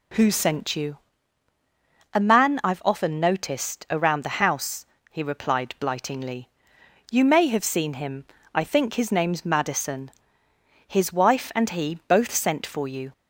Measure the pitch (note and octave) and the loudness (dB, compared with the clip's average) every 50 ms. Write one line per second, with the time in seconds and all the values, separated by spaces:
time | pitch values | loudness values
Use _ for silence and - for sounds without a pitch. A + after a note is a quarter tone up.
0 | _ _ - - A3 G#3+ - - - E3+ D3+ D3 - - - D#3+ D3 D3 D3 - | _ _ 2 4 4 4 4 2 0 0 -2 -2 -6 -6 -6 -6 -6 -6 -8 -12
1 | _ _ _ _ _ _ _ _ _ _ _ _ _ _ _ _ _ _ _ _ | _ _ _ _ _ _ _ _ _ _ _ _ _ _ _ _ _ _ _ _
2 | _ _ - G#3 G3+ G#3 A3+ A#3+ C4+ C#4+ C#4+ C4 - F#3 F#3 - - F#3+ G#3 - | _ _ -2 0 4 6 6 6 6 4 0 0 0 -2 -2 0 0 -2 0 0
3 | - F3+ D#3 D#3 D#3+ F3 F#3+ F#3+ - - C#3 B2+ - - - _ - _ - D#3 | -2 -4 -2 0 2 0 0 0 -4 -8 -6 -6 -6 -10 -10 _ -6 _ -2 2
4 | D#3+ D#3+ D3+ D3 C3 D3 - - G3+ F#3 D3+ C3+ - - - - - _ _ _ | 2 2 2 0 -4 -6 -2 2 2 2 2 0 -6 -8 -8 -12 -14 _ _ _
5 | _ _ _ D#3+ D3+ C#3+ C#3+ _ - D3+ C3+ B2+ B2+ A#2+ - _ C#3+ C3+ C3 B2 | _ _ _ -6 -6 -6 -6 _ 0 0 0 0 0 -6 -8 _ -4 -4 -4 -4
6 | - - C#3 C3 C3 B2+ B2+ B2 B2 _ _ _ _ _ _ _ - _ _ _ | -6 -8 -8 -8 -6 -8 -8 -10 -12 _ _ _ _ _ _ _ -20 _ _ _
7 | _ - A3+ B3 C4+ C4+ D4+ E4 F4 C#4 A3+ G#3+ - - - F3 D#3 D3+ C#3+ C3 | _ -2 2 4 6 6 6 6 4 4 0 -2 -2 -2 -2 -2 -2 -2 -6 -6
8 | C#3+ C#3 C3+ C3+ C3+ _ _ _ _ _ - D#3 D#3+ - - D4 C#4+ A3+ - - | -8 -8 -8 -10 -14 _ _ _ _ _ -4 -4 -2 2 2 2 2 2 -2 -4
9 | A#3+ G#3+ G#3 F3+ E3+ F3 F3 E3 - F3 D#3+ D3+ D3 - C#3 - - - C#3 C3 | -2 0 0 0 2 0 -2 -4 -2 0 0 0 0 -2 -4 -6 -6 -6 -8 -8
10 | C3+ C3 _ _ _ _ _ _ _ _ _ _ _ _ _ _ _ _ - G3 | -10 -16 _ _ _ _ _ _ _ _ _ _ _ _ _ _ _ _ 0 0
11 | F#3 - F3+ F3+ F3+ G#3 C4 B3 - - - A3+ A#3 A3 F3+ F3 D3+ D3+ E3+ E3 | 0 2 2 4 4 4 4 2 -2 -4 0 0 0 0 0 -4 -4 -4 -6 -8
12 | _ _ F3 G#3 A#3+ - - - - F3+ D#3+ D#3+ - - - D3+ C#3+ C3+ C3 C3 | _ _ 4 4 4 2 -4 -2 0 0 -2 -2 -8 -8 -6 -6 -6 -6 -6 -8
13 | C3 C3+ C3+ _ _ | -10 -10 _ _ _